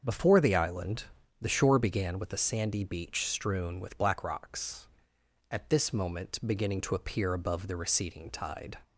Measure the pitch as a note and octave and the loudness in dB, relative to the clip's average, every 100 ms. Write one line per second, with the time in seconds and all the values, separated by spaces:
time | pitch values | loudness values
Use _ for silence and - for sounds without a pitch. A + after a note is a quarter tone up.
0 | - - F3 G3 C#3+ F#2 E2 F2+ F2+ A2+ | -2 2 6 8 8 4 2 -2 -4 -6
1 | - - _ _ A2 - C#3 C3+ A2+ G2 | -8 -20 _ _ -4 4 6 6 4 0
2 | F2+ F#2+ - G2 - A2+ A2 G#2 G2 F2 | -2 -4 -6 -2 0 0 -2 -2 -4 -6
3 | E2+ - - - G#2+ G2 F2 F2+ F#2 - | -6 -4 -4 -4 -2 -2 -2 -6 -10 0
4 | G2+ F#2 E2+ D2+ - - - - - _ | 2 2 -4 -6 -8 -10 -10 -12 -18 _
5 | _ _ _ _ _ G#2+ - D3+ - A2+ | _ _ _ _ _ -8 0 2 2 0
6 | F2+ F2 F#2 - A2 G2 G2+ G2 - F#2+ | -2 -4 -8 -6 -2 0 0 -2 -2 -4
7 | - - F#2+ F2+ F2 F2 F#2+ F2 E2+ - | -2 -2 0 0 -2 -2 -2 -2 0 0
8 | F2+ D#2+ E2+ - D#2 - - - - | 0 -8 -12 -8 -8 -8 -10 -14 -18